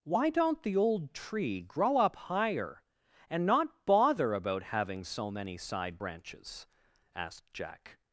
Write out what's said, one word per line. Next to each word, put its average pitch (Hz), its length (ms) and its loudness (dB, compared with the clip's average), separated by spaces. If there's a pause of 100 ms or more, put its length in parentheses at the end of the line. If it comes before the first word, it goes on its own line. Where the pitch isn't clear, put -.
"Why 220 260 2
don't 320 340 0
the 196 120 -2
old 196 380 2
tree 127 480 -4
grow 196 360 0
up 220 180 4
higher 180 680 -2 (460)
and 170 160 0
not 277 400 0
bother 202 480 6
about 95 300 0
having 98 400 -2
so 104 280 -6
many 98 260 -6
side 90 420 -6
branches?" - 720 -12 (480)
asked - 380 -10
Jack. - 460 -12 (140)